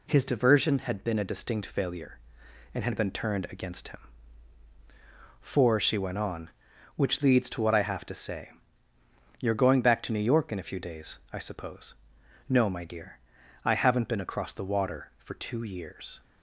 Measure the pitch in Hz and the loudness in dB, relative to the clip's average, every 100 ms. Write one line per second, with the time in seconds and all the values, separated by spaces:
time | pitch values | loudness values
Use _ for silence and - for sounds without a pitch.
0 | - 143 - 117 127 143 160 139 - 95 | 4 2 2 2 6 6 6 0 0 -4
1 | - 110 98 98 - 107 - - 92 87 | 0 0 -2 -4 -2 -4 -2 -4 -4 -6
2 | - - - - - - - 123 117 120 | -10 -16 -20 -20 -20 -20 -10 -4 -4 -2
3 | 104 - 110 101 92 95 92 87 - - | -2 -2 -2 -2 -4 -8 -8 -8 -12 -14
4 | - - - - - - - - - - | -18 -20 -20 -20 -20 -20 -20 -20 -20 -20
5 | - - - - - 147 123 110 - 104 | -20 -20 -20 -20 0 4 6 4 0 0
6 | 95 95 104 85 82 _ _ - - - | -2 -2 -4 -4 -10 _ _ -20 -16 -2
7 | 139 - 143 127 - - 110 110 98 95 | 0 4 6 4 4 0 2 2 2 -4
8 | - 92 - 82 76 - _ _ _ _ | -6 -8 -6 -8 -10 -20 _ _ _ _
9 | _ _ _ _ 120 110 123 131 120 117 | _ _ _ _ -2 4 6 6 4 2
10 | - 107 107 151 - 101 - 95 85 80 | 0 0 4 2 2 -6 -6 -8 -8 -10
11 | 78 - _ 104 - 104 90 90 - - | -12 -16 _ -8 -8 -8 -10 -12 -18 -20
12 | _ - _ - - 127 107 90 85 85 | _ -20 _ -20 0 2 2 -2 -8 -12
13 | 92 - _ _ - - - 110 135 120 | -12 -20 _ _ -20 -6 -2 2 2 2
14 | 117 107 92 - 92 - 95 101 95 76 | 0 -2 -2 -6 -6 -8 -2 0 0 -4
15 | - _ - - - 117 113 90 78 - | -12 _ -14 -8 -6 -6 -6 -8 -10 -12
16 | - - _ _ | -14 -14 _ _